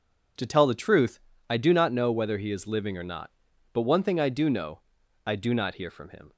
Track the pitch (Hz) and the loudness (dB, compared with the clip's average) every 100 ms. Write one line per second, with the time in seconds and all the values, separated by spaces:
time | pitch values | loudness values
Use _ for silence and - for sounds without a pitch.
0 | _ _ _ - 123 151 143 113 - 196 | _ _ _ -10 0 4 4 2 4 4
1 | 117 - _ _ _ 117 143 175 165 123 | 4 -2 _ _ _ 0 4 4 4 2
2 | 120 113 107 104 104 98 101 110 104 92 | 0 0 -2 -2 -4 -6 -4 -4 -4 -6
3 | 87 82 80 _ _ _ _ 120 117 170 | -8 -10 -12 _ _ _ _ -4 2 2
4 | 196 175 143 123 156 110 76 80 _ _ | 2 0 -2 0 0 0 -4 -14 _ _
5 | _ _ - 107 113 120 95 - 87 - | _ _ -6 -4 -2 -2 -4 -6 -12 -12
6 | 76 - 71 | -20 -20 -20